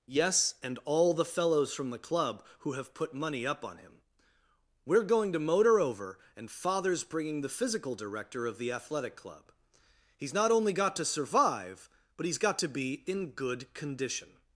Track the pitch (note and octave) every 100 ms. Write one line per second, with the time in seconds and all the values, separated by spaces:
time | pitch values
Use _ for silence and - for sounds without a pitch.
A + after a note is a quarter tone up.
0 | - C#3 F3 F3 - - B2 B2 - D#3
1 | F3 E3 D#3 - E3+ D3+ C3+ - C3+ A#2
2 | - E3+ C#3 G#2+ - - D3+ C3+ C3 -
3 | D#3 C3+ D#3 C3+ B2+ D3 G#2+ F2 F#2 -
4 | _ _ _ _ _ _ _ _ B2 G3+
5 | G3 A3+ G#3 E3 D3+ F3+ A3+ A3 D3 G#2
6 | F#2+ F#2+ - - A2+ - F3+ F#3+ F#3 E3
7 | - D#3+ D#3 D3+ C#3 - B3+ A3 C3+ A2
8 | G#2+ G#2+ G#2 B2+ A#2 A2 A#2+ A#2+ - D3+
9 | A#2+ - F#2+ D2 _ _ _ _ _ _
10 | _ _ C#3 F3 A3+ A3+ G#3+ F#3 G3 F#3+
11 | D#3 D3+ C3+ G#3+ A#3 A#2+ F#2 F#2+ - _
12 | _ - E3 C#3+ G#3+ - D#3+ C3 C3 C#3+
13 | - G3 F3 - B2+ B2 C3 - D3 C3
14 | B2+ - - _ _